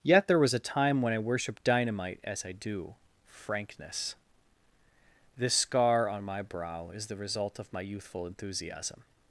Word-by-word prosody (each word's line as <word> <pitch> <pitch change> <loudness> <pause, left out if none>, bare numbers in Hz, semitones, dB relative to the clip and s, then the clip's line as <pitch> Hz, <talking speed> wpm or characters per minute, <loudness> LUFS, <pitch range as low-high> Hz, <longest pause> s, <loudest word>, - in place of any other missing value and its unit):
Yet, 190 +5 +9
there 180 -3 +7
was 135 -4 +6
a 125 - +2
time 140 +2 +2
when 115 -1 +2
I 110 - +1
worshiped 120 -1 -2
dynamite 110 -8 +2
as - - -4
I 90 - -9
do 100 0 -8 0.3
frankness... 105 -1 -5 1.2
this 125 0 +1
scar 120 -2 +5
on 100 -1 -6
my 100 0 -5
brow 85 -3 -8
is 105 0 -6
the 105 - -7
result 100 0 -4
of - - -8
my 90 - -6
youthful 95 -2 -8
enthusiasm. 95 +1 -6
105 Hz, 160 wpm, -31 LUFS, 95-120 Hz, 1.2 s, Yet